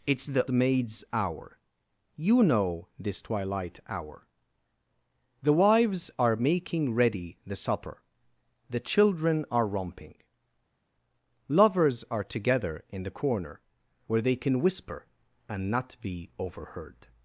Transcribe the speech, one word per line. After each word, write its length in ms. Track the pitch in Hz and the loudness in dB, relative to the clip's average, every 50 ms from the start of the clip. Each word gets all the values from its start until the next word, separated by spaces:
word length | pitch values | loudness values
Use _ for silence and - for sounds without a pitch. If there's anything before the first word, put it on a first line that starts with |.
| _ | _
It's 180 | - 139 131 - | -2 -2 -2 -2
the 220 | - 131 135 - - | -2 0 0 0 2
maid's 540 | 123 123 127 131 135 131 123 110 107 - - _ | 2 2 2 2 2 0 -2 -2 -6 -10 -8 _
hour, 460 | - 113 101 90 80 - - - - _ _ _ _ _ _ _ _ _ _ _ _ | -4 -2 -2 -2 -4 -8 -12 -16 -20 _ _ _ _ _ _ _ _ _ _ _ _
you 260 | - 151 190 233 254 | -4 0 2 4 6
know 460 | 233 165 127 107 98 90 85 82 85 _ _ - | 6 6 4 4 2 0 -2 -6 -10 _ _ -6
this 220 | 90 101 95 - | -6 -6 -6 -6
twilight 600 | - - 113 101 98 95 98 98 90 87 - - _ | -6 -4 -4 -2 -2 -2 -4 -4 -4 -6 -10 -16 _
hour. 400 | - 107 90 80 76 - - _ _ _ _ _ _ _ _ _ _ _ _ _ _ _ _ _ _ _ _ _ _ _ _ | -8 -8 -8 -8 -10 -14 -18 _ _ _ _ _ _ _ _ _ _ _ _ _ _ _ _ _ _ _ _ _ _ _ _
The 100 | - 147 | 2 2
wives 580 | 147 160 190 208 220 226 240 220 190 175 - - - - | 4 6 6 6 6 4 4 2 0 -4 -6 -8 -2 0
are 200 | 123 117 113 110 | 2 2 2 2
making 560 | 120 139 175 180 180 - - 165 151 127 113 | 2 0 0 0 -2 -4 -2 -2 0 0 2
ready 420 | 117 120 120 104 92 87 85 - _ _ | 2 2 2 2 -2 -8 -10 -14 _ _
the 80 | 98 101 | -8 -6
supper; 480 | - - - 110 - - 80 - - _ _ _ _ _ _ _ _ _ _ _ _ _ _ | -4 -2 -2 -2 -2 -4 -14 -14 -14 _ _ _ _ _ _ _ _ _ _ _ _ _ _
the 100 | 120 120 | -6 -6
children 640 | - - - 208 208 208 190 160 156 165 160 156 147 - | -4 0 2 4 4 4 2 0 0 0 0 0 -2 0
are 160 | 120 120 113 101 | 0 0 0 0
romping; 460 | 101 98 95 90 82 - 92 - - _ _ _ _ _ _ _ _ _ _ _ _ _ _ _ _ _ _ _ _ _ _ _ _ _ _ - | -2 -4 -4 -6 -8 -12 -16 -18 -18 _ _ _ _ _ _ _ _ _ _ _ _ _ _ _ _ _ _ _ _ _ _ _ _ _ _ 0
lovers 540 | 139 180 208 214 185 185 160 143 123 - - _ | 6 6 6 6 6 4 2 2 2 0 -6 _
are 120 | 120 107 | -4 -4
together 600 | 98 _ - 113 101 123 127 127 104 85 78 78 _ _ | -4 _ -6 -2 0 2 0 2 0 -4 -6 -8 _ _
in 140 | - 95 | -10 -8
the 80 | 90 95 | -8 -8
corner 500 | - - - 139 120 101 85 73 80 - _ _ _ _ _ _ _ _ _ | -6 -4 -2 -2 -2 -2 -4 -8 -12 -16 _ _ _ _ _ _ _ _ _
where 160 | - 113 113 | 0 0 2
they 140 | 110 127 127 | 2 2 0
can 260 | 123 - 139 131 123 | 0 0 0 0 2
whisper 440 | 147 185 180 - - - 73 67 - _ _ _ _ _ _ _ _ | 2 0 0 -2 -8 -10 -12 -12 -12 _ _ _ _ _ _ _ _
and 220 | - 107 95 95 98 | -8 -6 -4 -2 -2
not 280 | 113 127 127 - - _ | -2 -2 -4 -6 -16 _
be 300 | - 98 90 87 82 - _ - | -8 -8 -8 -8 -10 -14 _ -8
overheard. 680 | 95 90 - - 82 - - 87 78 - - _ - - _ _ | -8 -8 -8 -12 -14 -12 -12 -14 -14 -14 -18 _ -20 -20 _ _